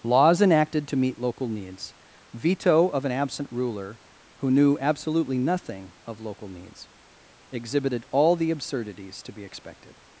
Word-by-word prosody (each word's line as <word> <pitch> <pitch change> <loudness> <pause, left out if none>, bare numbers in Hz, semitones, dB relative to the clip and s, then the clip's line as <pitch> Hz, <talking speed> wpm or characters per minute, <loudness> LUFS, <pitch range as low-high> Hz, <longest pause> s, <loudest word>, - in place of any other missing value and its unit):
Laws 140 - +5
enacted 155 -5 +3
to 140 - -5
meet 130 -2 0
local 125 +1 -4
needs, 95 -4 -9 0.4
veto 165 +5 +3
of 140 -3 -3
an 135 - -1
absent 140 +2 -3
ruler, 115 -4 -6 0.4
who 135 - -2
knew 140 +2 +5
absolutely 150 -1 -1
nothing 125 - -4
of 115 -1 -11
local 105 -2 -11
needs, 95 +2 -17 0.6
exhibited 125 0 -3
all 155 +6 +4
the 165 -1 -1
absurdities 105 - -6
to - - -14
be 105 0 -15
expected. 95 -2 -17
130 Hz, 145 wpm, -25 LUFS, 110-150 Hz, 0.6 s, Laws